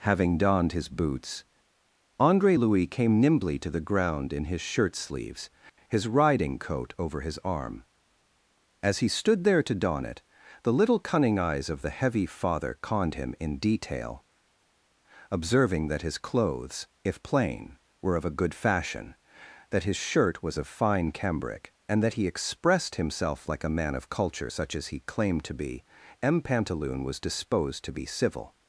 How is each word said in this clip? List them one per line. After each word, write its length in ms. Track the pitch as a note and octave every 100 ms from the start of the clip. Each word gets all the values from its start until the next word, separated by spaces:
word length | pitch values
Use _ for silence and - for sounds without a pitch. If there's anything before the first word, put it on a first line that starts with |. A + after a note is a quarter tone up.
Having 380 | G#2 F#2+ F2+ E2
donned 320 | G2 F#2+ F2
his 180 | E2 D2
boots, 540 | - D#2+ C2+ - - - _ _ _ _ _ _ -
Andre 380 | D3 F#3+ G3
Louis 320 | E3 A#2 G2 F2
came 320 | - A#2 G#2+
nimbly 400 | C#3 D#3 F#2 C#2+
to 120 | E2+
the 100 | E2
ground 520 | D#2+ G2+ F2+ D2+ C2+
in 120 | D2
his 160 | D2 F2
shirt 340 | - - F#2+
sleeves, 560 | - - C#2 A1 - - _ - _ _
his 180 | A2 A2
riding 500 | B2+ D3+ B2+ D2+ C2
coat 360 | - C#2+ B1 -
over 220 | E2+ D2
his 160 | D2+ D#2
arm. 400 | F#2 D#2+ B1 A1 - _ _ _ _ _ _ _ _ _
As 180 | G2+ G2
he 100 | A2+
stood 340 | - - G#3+
there 180 | F#3+ F3+
to 100 | -
don 300 | G2+ F#2+ D2
it, 180 | A#1 - _ _ - -
the 100 | -
little 280 | C3 A3 A3+
cunning 400 | - E3 B2+ G2+
eyes 280 | F2 C#2+ C#2+
of 140 | D2+
the 80 | D#2+
heavy 380 | - C3 A2+ F2
father 500 | - F#2 D#2 B1+ -
conned 360 | - G#2+ E2+ D2
him 180 | B1+ B1+
in 180 | D#2+ C#2
detail. 680 | G#2+ A2 - B1+ A#1 A#1+ _ _ _ _ _ _ _ _ _ - -
Observing 560 | F#2+ D#2+ B2 A#2+ E2+ D#2
that 160 | D2+
his 160 | E2 -
clothes, 680 | - B2 G2 B1+ C2 - - _
if 200 | F#2+ -
plain, 540 | - C#3+ F#2 G#1+ - - _ _
were 160 | F#2+ E2+
of 100 | E2
a 100 | D2
good 180 | F2
fashion, 640 | - A2+ F#2 - A1 G1+ - _ - - - _
that 140 | G2 F#2
his 100 | F2+
shirt 480 | - E3 G#2 -
was 160 | E2 D2+
of 80 | C#2+
fine 440 | - A2 G2+ E2
cambric, 640 | - G2 D#2 B1 G#1+ - _ -
and 140 | G#2+
that 100 | A2
he 140 | A2+ F#2+
expressed 680 | - - - E3 F3+ - -
himself 540 | D#2+ - E2 D2 -
like 140 | D2+
a 120 | D#2 D#2+
man 200 | D2+ C2+
of 140 | -
culture, 420 | - F#2 - A#1+
such 260 | - D#2+
as 140 | D#2 -
he 100 | C#2+
claimed 460 | - - G#2 E2
to 80 | -
be, 320 | C#2+ C#2+ B1 _ - - -
M. 200 | C3 E3
Pantaloon 640 | C#3+ B2 G#2 E2 C#2+ C2
was 120 | C2 C#2
disposed 680 | E2+ - - G2+ C#2+ C2+
to 80 | -
be 120 | D2
civil. 500 | B1+ - A#2+ C2 A1 _